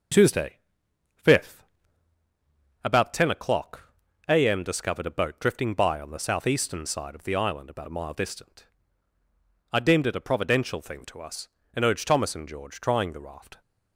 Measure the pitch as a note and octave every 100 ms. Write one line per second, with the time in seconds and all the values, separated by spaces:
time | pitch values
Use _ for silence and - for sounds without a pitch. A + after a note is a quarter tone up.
0 | _ G3+ G3 - C#2 _ _ _ _ _
1 | _ _ - C3 - - _ _ _ _
2 | _ _ _ _ _ _ _ _ A#2+ B2
3 | A2+ - E3 - - G2+ - - _ _
4 | _ _ - D#3+ B2 G2 F2+ - - F2
5 | E2 - E2 - B2 - A#2+ G2+ F#2+ D2+
6 | D2 D#2 - F#2 - C#3 - E2+ D2+ -
7 | C#2+ D#2 - F#2+ G#2+ D2+ C#2 - D2+ E2
8 | D#2+ D#2 F#2+ - - - _ _ _ _
9 | _ _ _ _ _ _ _ A#2+ B2 E3
10 | B2+ F#2+ - B2 G2 B2+ A#2+ E2+ - C#2+
11 | C2 F2+ D#2+ - - _ _ - A#2 G2+
12 | - D3 G#2 D#2+ D2+ D2 C#2+ - - A#2+
13 | F#2 D2+ C#2 C#2+ - - _ _ _